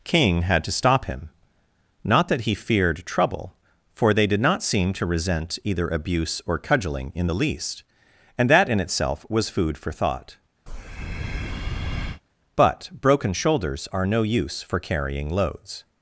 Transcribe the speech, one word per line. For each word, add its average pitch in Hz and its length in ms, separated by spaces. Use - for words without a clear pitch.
King 104 400
had 87 200
to - 80
stop 131 340
him, 71 240
not 135 240
that 147 140
he 107 140
feared 90 500
trouble, 113 480
for 110 200
they 107 120
did 101 160
not 165 220
seem 95 300
to - 120
resent 85 580
either 87 240
abuse 80 600
or 82 100
cudgeling 76 560
in 87 140
the 85 100
least - 480
and 120 80
that 165 200
in 107 100
itself 76 500
was 110 200
food 78 280
for - 140
thought; 76 460
but - 340
broken 131 320
shoulders 90 580
are 95 160
no 107 160
use 107 400
for - 180
carrying 71 520
loads. - 540